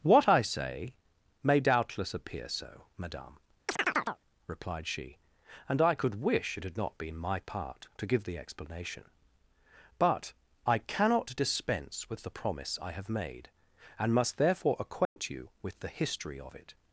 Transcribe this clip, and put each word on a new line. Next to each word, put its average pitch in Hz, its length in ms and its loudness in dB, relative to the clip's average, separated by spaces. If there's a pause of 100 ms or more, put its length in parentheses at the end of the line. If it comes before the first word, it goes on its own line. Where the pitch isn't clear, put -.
What 208 240 8
I 165 140 8
say, 71 540 -4 (480)
may 143 160 6
doubtless 120 560 2
appear - 340 -8
so, - 360 -10 (120)
madame; 71 400 -10 (1080)
replied 82 420 -6
she, - 300 -8 (500)
and 135 140 2
I 165 120 6
could 113 280 0
wish 190 340 0
it 82 80 -8
had 90 140 -6
not 104 180 -2
been 80 220 -8
my 90 220 -2
part - 480 -8 (100)
to 107 80 -4
give 110 180 2
the 87 140 -6
explanation; 78 680 -10 (920)
but 170 340 2 (360)
I 117 100 6
cannot - 600 2
dispense - 720 -2
with - 140 -8
the - 120 -8
promise 78 460 -4
I 90 100 -6
have 98 180 -8
made, 78 420 -6 (460)
and 113 160 2
must 120 240 2
therefore 156 440 4
acquaint - 500 -2
you 64 180 -10 (140)
with 95 160 -8
the - 80 -8
history 76 540 -4
of 65 160 -14
it. - 180 -20 (180)